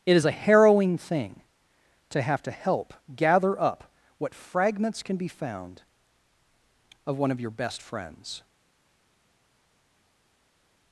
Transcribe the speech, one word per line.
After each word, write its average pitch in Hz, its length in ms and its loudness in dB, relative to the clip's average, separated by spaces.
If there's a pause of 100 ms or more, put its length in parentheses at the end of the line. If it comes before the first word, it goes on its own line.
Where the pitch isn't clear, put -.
It 180 120 6
is 151 80 2
a 151 80 2
harrowing 208 640 6
thing 127 440 -8 (680)
to 147 120 -2
have 135 220 -2
to 127 80 -8
help - 420 -4 (200)
gather 180 460 2
up 135 320 -2 (260)
what 147 160 -6
fragments 202 680 -4
can 190 140 -6
be 175 120 -6
found 92 540 -10 (1200)
of 139 120 -4
one 139 140 0
of 123 80 -6
your 113 120 -8
best 113 300 -8
friends. - 600 -12 (2500)